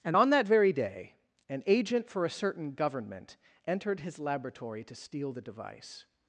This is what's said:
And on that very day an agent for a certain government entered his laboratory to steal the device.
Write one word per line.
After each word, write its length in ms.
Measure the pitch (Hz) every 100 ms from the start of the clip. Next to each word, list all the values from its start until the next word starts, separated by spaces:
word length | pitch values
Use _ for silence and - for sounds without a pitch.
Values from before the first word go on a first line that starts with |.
And 140 | - 202
on 140 | 262
that 180 | 285 202
very 240 | 220 196
day 440 | 139 104 95 - _ _ _ -
an 140 | 135
agent 440 | 196 220 208 240 226
for 160 | 196
a 40 | 170
certain 420 | - 202 - 151
government 680 | 135 151 135 104 95 - - _ _
entered 360 | - 190 208 190
his 180 | 165 156
laboratory 640 | 147 143 131 - 117 110
to 100 | 113
steal 380 | 117 - 147 139
the 140 | 123
device. 640 | 117 110 101 107 - - - _